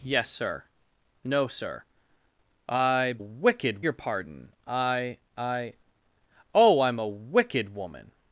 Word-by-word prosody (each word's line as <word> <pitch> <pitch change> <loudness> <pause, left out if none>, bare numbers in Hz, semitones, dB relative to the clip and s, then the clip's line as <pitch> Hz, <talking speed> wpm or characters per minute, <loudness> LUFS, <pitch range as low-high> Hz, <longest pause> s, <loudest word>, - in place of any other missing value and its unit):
Yes, 140 +1 +1
Sir. - - -4 0.6
No, 140 +1 +1
Sir. - - -8 0.8
I 130 0 +2
wicked 115 - 0
your - - +1
pardon, 65 -5 -7 0.2
I 125 -1 -1 0.2
I 120 -1 -4 0.8
Oh, 215 -9 +9
I'm 125 -3 +2
a 110 - -3
wicked 110 - 0
woman! 95 -6 -12
125 Hz, 110 wpm, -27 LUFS, 110-130 Hz, 0.8 s, Oh